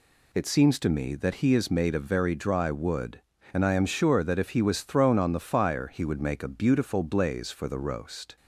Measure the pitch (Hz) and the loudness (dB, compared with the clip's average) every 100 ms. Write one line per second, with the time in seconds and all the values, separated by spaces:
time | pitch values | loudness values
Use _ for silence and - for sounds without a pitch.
0 | _ _ _ - - 156 147 127 95 76 | _ _ _ -6 0 4 4 4 0 0
1 | 65 71 92 - 139 123 98 85 85 78 | -2 -2 -4 0 2 2 2 0 2 -2
2 | 69 92 90 80 101 92 82 73 85 76 | -2 0 0 -2 -2 0 -2 -2 -2 -2
3 | 60 - _ _ - 92 95 95 95 - | -6 -12 _ _ -6 0 2 2 2 2
4 | 165 135 82 90 92 127 104 92 - 143 | 2 2 2 -2 0 0 2 0 -2 2
5 | 135 110 90 85 - 127 95 69 67 - | 4 4 2 -2 -2 0 0 -2 -6 -6
6 | 80 73 73 73 67 67 113 139 131 101 | -4 -2 -2 -4 -8 -2 2 2 0 -2
7 | 80 101 87 62 60 - 71 67 69 60 | 0 0 0 -2 -10 -8 -6 -4 -4 -6
8 | - - - - | -10 -16 -16 -20